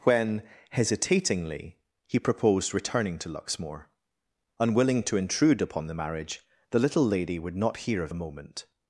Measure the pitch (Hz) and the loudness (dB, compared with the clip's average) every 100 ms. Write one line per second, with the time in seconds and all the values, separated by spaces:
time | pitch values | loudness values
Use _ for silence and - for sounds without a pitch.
0 | - 120 110 107 - - _ - 113 107 | 6 4 2 -2 -6 -20 _ 0 0 0
1 | - 190 185 92 80 76 90 _ _ _ | 2 2 2 -2 -2 -8 -10 _ _ _
2 | _ 123 - - 113 95 - 98 - 123 | _ 0 0 2 4 4 2 -4 -2 -2
3 | 101 82 87 76 - - 80 78 - _ | -2 -4 -8 -10 -8 -8 -8 -10 -16 _
4 | _ _ _ _ _ _ 117 110 131 127 | _ _ _ _ _ _ 2 4 4 2
5 | - 104 92 - 156 120 92 - 78 80 | 0 -2 -2 2 2 4 0 -4 -6 -6
6 | 78 80 80 - _ _ _ 120 139 170 | -4 -6 -8 -12 _ _ _ 0 2 2
7 | 123 98 85 87 87 90 110 - - 104 | 2 2 0 -4 -4 -2 -2 -2 -4 -4
8 | 78 85 82 73 71 - - _ | -4 -6 -8 -12 -14 -16 -18 _